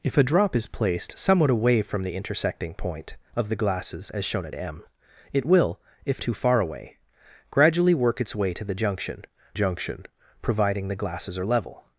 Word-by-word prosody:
If - - -3
a 140 - +9
drop 175 +8 +3
is 120 -1 +1
placed 90 -6 -2
somewhat 175 -8 +5
away 120 -1 +4
from 100 -1 -4
the 95 -2 -4
intersecting 95 - -3
point, - - -8 0.2
of 120 -3 -1
the 110 - -2
glasses, 100 -5 -2
as - - -3
shown - - -1
at - - -10
m - - -8 0.5
it 135 -2 0
will, 180 +2 +4 0.3
if 135 -2 -2
too 120 - -2
far 125 +2 +3
away, 85 -7 -5 0.5
gradually 170 +5 +6
work 120 -7 +2
its 120 -4 -3
way 95 -4 -1
to 105 - -7
the 100 -2 -4
junction 100 -1 -3 0.3
junction, 95 -3 -3 0.4
providing 100 -3 0
the 100 -1 -4
glasses 95 -1 -5
are 90 - -2
level. 120 -2 -2
110 Hz, 185 wpm, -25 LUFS, 95-130 Hz, 0.5 s, a